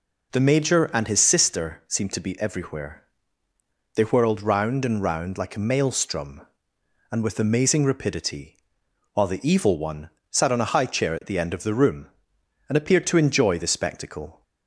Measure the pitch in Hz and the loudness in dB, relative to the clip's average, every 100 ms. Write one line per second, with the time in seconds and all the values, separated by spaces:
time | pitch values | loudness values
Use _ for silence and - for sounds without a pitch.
0 | _ _ _ 131 135 156 151 175 156 117 | _ _ _ 2 4 4 4 2 2 -2
1 | 110 101 - 170 - 90 82 78 _ - | 0 2 4 4 2 -2 -6 -10 _ -4
2 | 98 - 95 90 107 92 85 76 71 - | -4 -4 -8 -4 -4 -6 -8 -10 -10 -14
3 | _ _ _ _ _ _ _ _ _ - | _ _ _ _ _ _ _ _ _ 0
4 | 107 127 113 104 104 101 107 135 131 107 | 2 4 4 2 0 2 2 0 -2 0
5 | 95 82 90 95 92 - 107 135 135 - | 0 -2 -6 -6 -8 -4 -2 0 0 -2
6 | - 80 71 71 - _ _ _ _ _ | -4 -6 -8 -14 -20 _ _ _ _ _
7 | _ 113 110 - 107 117 131 156 139 131 | _ -2 -2 0 0 2 2 2 0 0
8 | 104 85 - 73 71 _ _ _ _ _ | -4 -4 -8 -10 -14 _ _ _ _ _
9 | _ - 98 190 139 190 107 80 78 76 | _ -2 0 0 2 2 2 0 -4 -8
10 | 78 _ _ - 143 120 110 160 127 - | -12 _ _ -2 0 0 2 0 0 -2
11 | 92 80 - 92 85 92 110 110 135 73 | -2 -2 -4 -4 -2 -4 -4 2 2 0
12 | 71 _ _ _ _ _ _ 143 151 180 | -14 _ _ _ _ _ _ -2 2 2
13 | - 170 147 131 110 85 82 - 85 - | 4 4 4 4 2 2 -2 -4 -4 -6
14 | - 85 76 - _ _ | -12 -12 -14 -18 _ _